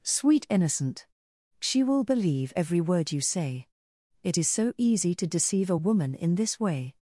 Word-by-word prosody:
Sweet 295 0 +3
innocent! 155 -9 0 0.5
she 265 0 +2
will 270 +1 +2
believe 165 - -1
every 175 -1 0
word 170 -2 0
you 145 -2 -3
say. 130 -4 -2 0.6
It 175 -1 0
is 165 - +2
so 230 +2 +1
easy 215 -8 +2
to 180 0 -4
deceive 195 +4 +1
a 175 - +2
woman 170 -5 0
in 170 +4 -1
this 220 +3 -1
way. 140 - -3
175 Hz, 170 wpm, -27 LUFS, 155-220 Hz, 0.6 s, Sweet